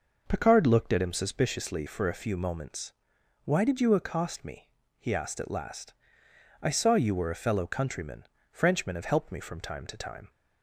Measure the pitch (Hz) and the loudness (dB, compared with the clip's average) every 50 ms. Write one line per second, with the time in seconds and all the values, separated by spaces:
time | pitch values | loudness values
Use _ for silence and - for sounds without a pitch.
0 | _ _ _ _ _ _ - - - 226 233 226 170 120 113 113 - - 113 90 | _ _ _ _ _ _ -2 2 6 6 8 8 8 6 4 4 4 2 2 2
1 | 92 90 87 - 95 98 - - 127 - - - - - 90 82 76 - - - | 2 0 -2 -4 -6 -6 0 0 0 0 0 -6 -6 -6 -6 -6 -6 -6 -4 -2
2 | 104 90 87 - - 113 98 87 92 90 85 82 76 - - - - - _ _ | -2 -2 -2 -2 -6 -4 -4 -2 -2 -4 -4 -6 -10 -12 -12 -12 -14 -14 _ _
3 | _ _ _ _ _ _ _ _ _ - 143 175 220 262 262 254 247 233 208 180 | _ _ _ _ _ _ _ _ _ -2 0 2 2 0 2 2 4 4 4 4
4 | - - - 165 175 165 - - - - 62 - _ _ _ _ _ _ _ _ | 2 -2 -4 -4 -4 -4 -8 -12 -12 -14 -14 -14 _ _ _ _ _ _ _ _
5 | _ 123 104 85 73 - - - - - 98 90 69 55 - - - - _ _ | _ -2 -2 -2 -2 -6 -8 -8 -6 -6 -6 -6 -6 -8 -12 -14 -16 -18 _ _
6 | _ _ _ _ _ _ _ _ _ _ _ _ - 156 - - - 226 233 214 | _ _ _ _ _ _ _ _ _ _ _ _ -4 -2 -2 4 4 6 6 6
7 | 131 104 98 90 87 82 85 - - 117 107 98 87 - - - 135 131 - - | 4 4 2 2 0 -2 -4 -2 0 0 0 0 0 -2 -2 -4 -4 -4 -4 -8
8 | 80 73 60 58 - _ _ _ _ _ _ - - 175 185 - - 98 87 82 | -8 -10 -12 -14 -16 _ _ _ _ _ _ 2 2 2 2 2 -4 -6 -8 -6
9 | - - 143 156 - - 92 80 - - - 82 - - 80 71 80 - - - | -2 0 0 0 0 -2 -12 -12 -10 -10 -12 -12 -10 -10 -10 -10 -10 -12 -12 -10
10 | - - - - 104 - _ _ _ _ _ _ | -12 -10 -10 -12 -16 -18 _ _ _ _ _ _